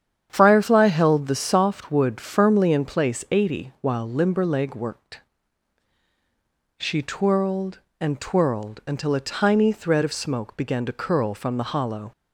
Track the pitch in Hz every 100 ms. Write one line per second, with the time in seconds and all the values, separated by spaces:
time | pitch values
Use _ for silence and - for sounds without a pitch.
0 | _ _ _ - 196 214 208 220 214 160
1 | 156 151 135 139 - 185 196 196 - 147
2 | 131 107 - - 208 208 185 147 135 -
3 | 139 113 - 196 202 131 131 _ 135 120
4 | 113 123 180 180 180 139 139 113 117 -
5 | _ - _ _ _ _ _ _ _ _
6 | _ _ _ _ _ _ _ _ - 156
7 | 143 - 196 196 196 190 190 - _ _
8 | 160 139 - 185 156 110 107 110 - 143
9 | 147 139 135 - 202 214 214 208 170 156
10 | 151 - - 123 107 - 131 127 120 -
11 | - 170 107 104 127 123 117 151 120 107
12 | 104 _ _